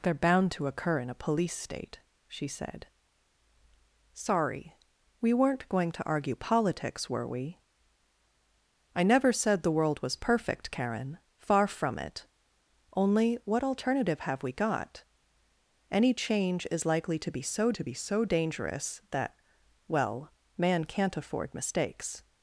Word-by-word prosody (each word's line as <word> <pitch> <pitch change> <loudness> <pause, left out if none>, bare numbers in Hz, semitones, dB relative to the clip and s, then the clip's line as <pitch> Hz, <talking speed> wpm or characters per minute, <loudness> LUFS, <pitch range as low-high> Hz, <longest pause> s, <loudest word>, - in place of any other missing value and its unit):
"They're 180 - +3
bound 175 +4 +5
to 145 - -3
occur 160 +3 0
in 125 -1 -7
a 125 - -8
police 170 +2 -1
state," - - -9 0.3
she - - -7
said. - - -9 1.3
"Sorry. - - -1 0.5
We 230 -1 +4
weren't 265 +1 +3
going 180 -3 +1
to - - -7
argue 150 -5 -1
politics, 225 - 0
were - - -3
we?" 135 - -7 1.4
"I 175 - +3
never 255 +6 +7
said 215 -6 +3
the 170 - +2
world 155 -2 +2
was 125 - -1
perfect, 235 -1 0
Karen. 130 +5 -5 0.2
Far 205 -1 +5
from - - -3
it. - - -9 0.7
Only 215 +5 +4
what 225 +5 +1
alternative 255 - 0
have 135 0 -3
we 130 - -3
got? 215 +11 -2 0.9
Any 240 +6 +6
change 195 -7 0
is 165 -1 -1
likely 160 0 +1
to - - -5
be 125 - -6
so 215 - +1
to 170 -7 -5
be 120 - -7
so 205 - 0
dangerous 165 -6 -2
that - - -3 0.5
well, 135 +6 -1 0.2
man 175 -2 +2
can't 190 +4 -1
afford 150 -2 -6
mistakes." - - -3
175 Hz, 140 wpm, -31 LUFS, 155-220 Hz, 1.4 s, never